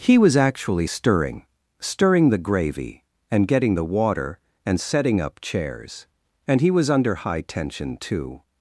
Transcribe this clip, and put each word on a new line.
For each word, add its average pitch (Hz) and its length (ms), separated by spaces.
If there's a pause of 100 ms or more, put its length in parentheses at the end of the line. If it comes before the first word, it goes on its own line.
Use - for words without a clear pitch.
He 247 160
was 196 180
actually 123 520
stirring 80 580 (380)
stirring 180 480
the 95 160
gravy, 73 580 (280)
and 101 160
getting 127 260
the 82 160
water, 90 480 (260)
and 95 160
setting 131 440
up - 180
chairs. 65 640 (420)
And 131 140
he 170 80
was 170 220
under 123 240
high 82 260
tension, 71 560
too. 67 460 (180)